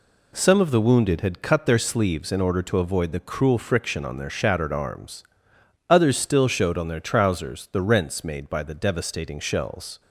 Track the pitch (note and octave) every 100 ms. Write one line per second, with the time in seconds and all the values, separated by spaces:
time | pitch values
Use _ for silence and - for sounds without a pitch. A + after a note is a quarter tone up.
0 | _ _ _ - - G3 F3 A#2+ A2 B2
1 | G2 E2+ G2 F2 - D#3 - A2+ - A#2+
2 | G#2 D#2 D#2+ F#2+ F#2 F2+ F2+ F#2+ F2 F#2+
3 | E2+ F2 - - C3 A#2+ - A#2+ - -
4 | C#2 C2 C#2 - A2 F2+ D2+ C#2+ C2+ G1+
5 | G#1 - _ _ _ _ _ _ - F3
6 | D#3+ B2 - C#3+ B2+ - F2+ E2+ E2 D#2+
7 | - A#2+ G2 E2+ D2 B1 - G2+ F#2+ A2+
8 | D2 - E2 C#2+ C#2+ D#2 D2+ D2+ G#2 E2+
9 | - E2+ D#2+ D2 - F#2 A#1 - - -
10 | _